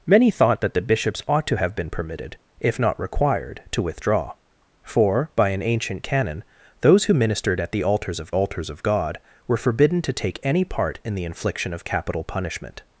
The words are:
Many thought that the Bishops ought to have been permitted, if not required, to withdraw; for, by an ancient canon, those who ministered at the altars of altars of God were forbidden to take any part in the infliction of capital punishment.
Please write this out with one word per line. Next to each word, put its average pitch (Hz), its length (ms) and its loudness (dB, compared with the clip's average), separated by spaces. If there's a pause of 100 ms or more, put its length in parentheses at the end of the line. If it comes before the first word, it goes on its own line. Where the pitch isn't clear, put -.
Many 220 260 8
thought 117 300 2
that 104 120 0
the 87 80 0
Bishops 110 460 0
ought 147 200 0
to 113 100 0
have 90 180 -2
been 82 140 -4
permitted, 80 480 -8 (220)
if - 200 -2
not 113 200 0
required, 95 600 -2 (100)
to - 100 -2
withdraw; 87 520 -2 (500)
for, 113 520 2
by 104 140 4
an 98 120 -2
ancient 104 420 -2
canon, 104 400 -2 (380)
those 180 240 6
who 208 80 4
ministered 110 460 2
at 85 120 -4
the 101 120 -2
altars 95 360 -2
of 80 140 -8
altars 92 380 -2
of 73 160 -12
God 95 360 -2 (280)
were 120 100 2
forbidden 147 440 2
to 131 120 -4
take - 300 -4
any 180 200 2
part 92 420 -2
in 107 100 -4
the 92 80 -2
infliction 85 500 -4
of 85 100 -8
capital 85 400 -4
punishment. - 600 -8 (160)